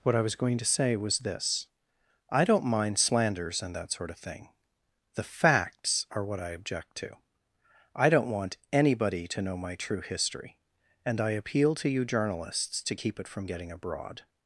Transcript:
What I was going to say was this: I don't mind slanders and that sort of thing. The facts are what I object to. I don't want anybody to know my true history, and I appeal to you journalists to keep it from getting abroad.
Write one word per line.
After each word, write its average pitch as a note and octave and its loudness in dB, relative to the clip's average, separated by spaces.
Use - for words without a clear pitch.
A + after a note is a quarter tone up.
What A#2+ 4
I A2+ 4
was A2 0
going B2 0
to A#2 -4
say B2 2
was G#2 -2
this: - -4
I C#3+ 4
don't G3 4
mind G#2+ 2
slanders G2+ 2
and F2+ -8
that E2+ -8
sort F2 -6
of E2+ -12
thing. - -14
The - -4
facts - 2
are G#2 -4
what G2+ -6
I F2 -6
object E2+ -8
to. - -10
I C#3 6
don't D3 4
want G2 -2
anybody A2+ 4
to - -4
know F#2+ -2
my F2+ -6
true F#2 -4
history, - -4
and A2+ 0
I A2 0
appeal C#3+ 2
to D3 -2
you C3 0
journalists G#2+ -2
to - -4
keep - -4
it - -8
from F#2+ -8
getting F2 -6
abroad. F2 -8